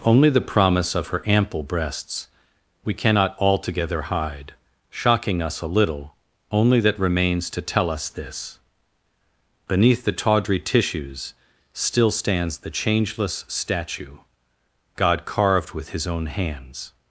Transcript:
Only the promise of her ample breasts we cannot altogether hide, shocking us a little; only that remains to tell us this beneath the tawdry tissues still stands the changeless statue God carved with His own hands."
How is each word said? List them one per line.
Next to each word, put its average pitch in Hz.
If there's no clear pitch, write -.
Only 127
the 127
promise 90
of 82
her 87
ample 104
breasts 76
we 104
cannot 101
altogether 87
hide, 76
shocking 110
us 80
a 82
little; 80
only 117
that 104
remains 90
to 90
tell 90
us 78
this -
beneath 110
the -
tawdry 101
tissues 76
still -
stands 87
the -
changeless 107
statue 76
God 85
carved 95
with -
His 85
own 85
hands." 73